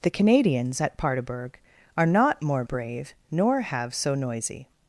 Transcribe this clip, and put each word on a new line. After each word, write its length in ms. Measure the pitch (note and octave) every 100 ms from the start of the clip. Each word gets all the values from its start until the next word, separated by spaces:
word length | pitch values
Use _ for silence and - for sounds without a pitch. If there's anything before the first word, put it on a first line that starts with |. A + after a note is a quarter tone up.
The 60 | F3
Canadians 720 | - G#3 B3+ A3+ B2 B2+ C3
at 160 | D3+ -
Paardeberg 640 | D3+ C3 B2 B2 B2 - _ _ _
are 120 | - E3
not 340 | G3 C#4 -
more 220 | D3+ C3+
brave, 520 | A#2+ B2+ A#2 A#2+ C#3 _ _
nor 300 | D#3+ G#3+ C4
have 340 | A3 B2+ A#2+
so 200 | - C#3+
noisy. 560 | C#3 B2+ A2+ - - C3+ _